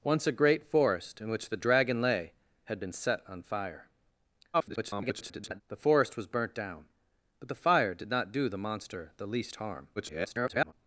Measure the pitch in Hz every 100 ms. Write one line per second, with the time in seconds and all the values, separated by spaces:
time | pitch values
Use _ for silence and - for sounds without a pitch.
0 | 147 151 165 123 147 151 - 156 135 90
1 | - - 110 110 - 104 117 127 127 117
2 | 123 104 82 _ _ _ - 104 95 -
3 | - 113 - 92 - 104 98 78 - _
4 | _ _ _ _ _ 170 - - - 104
5 | 117 - - - 104 101 _ 104 147 151
6 | 131 - 95 120 113 - 101 80 73 _
7 | _ _ _ _ 120 135 170 175 107 90
8 | 104 123 98 123 131 98 104 107 - 92
9 | 78 - 101 120 110 - 107 73 71 104
10 | - - - - 247 - - -